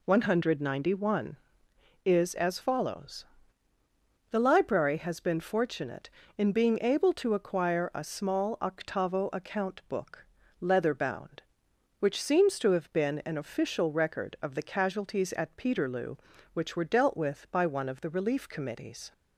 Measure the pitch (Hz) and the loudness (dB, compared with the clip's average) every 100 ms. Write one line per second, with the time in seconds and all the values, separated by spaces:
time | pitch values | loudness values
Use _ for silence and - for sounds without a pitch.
0 | - 202 214 175 165 147 143 139 170 190 | 4 2 4 2 2 0 0 0 0 0
1 | 208 196 107 - _ _ _ _ _ _ | 0 -2 -4 -12 _ _ _ _ _ _
2 | 190 175 175 - 175 - - 254 160 87 | 4 4 4 0 -2 0 -2 0 -2 -6
3 | - - - - _ _ _ _ _ _ | -12 -18 -18 -20 _ _ _ _ _ _
4 | _ _ _ 226 247 339 - 190 147 156 | _ _ _ 2 6 6 4 2 2 0
5 | 175 165 180 160 - 214 240 - 131 - | -4 -4 -2 -2 -2 -2 -2 -4 -10 -10
6 | - - - - 208 208 233 220 233 294 | -18 -20 -16 0 2 4 4 2 2 4
7 | 370 - 240 202 - 190 175 170 175 - | 4 2 0 -2 -2 0 2 0 -2 -6
8 | 156 - 196 190 202 233 185 190 - 196 | -10 -4 -2 0 -2 -2 -6 -6 -6 -2
9 | 185 190 196 190 - 214 190 - _ 123 | 0 0 -2 -6 -6 -4 -4 -8 _ -8
10 | - - - _ _ _ 180 190 160 135 | -8 -20 -20 _ _ _ 2 4 4 0
11 | 135 95 - - _ _ _ _ _ _ | -2 -4 -12 -20 _ _ _ _ _ _
12 | 208 - - 302 403 - 214 175 - 165 | -2 -2 2 4 4 4 2 2 0 0
13 | 143 147 - 156 147 - 320 - 165 151 | 0 -2 -4 -6 -4 -2 -2 0 0 2
14 | 156 - 98 - 151 135 - - 190 208 | 0 -2 -8 -6 -6 -6 -4 -2 0 -2
15 | 196 202 185 - 160 - 254 254 135 123 | -4 -2 -2 -4 -6 -4 -2 0 -2 -4
16 | 120 135 _ - - - 165 - 165 233 | -8 -10 _ -20 -8 -6 -4 -4 2 4
17 | 277 - 147 143 - 180 175 139 131 131 | 4 2 -4 -4 -4 0 0 0 -4 -6
18 | 160 175 196 262 - - 131 117 110 - | -6 -2 -2 -2 -6 -8 -8 -8 -12 -16
19 | - _ _ | -18 _ _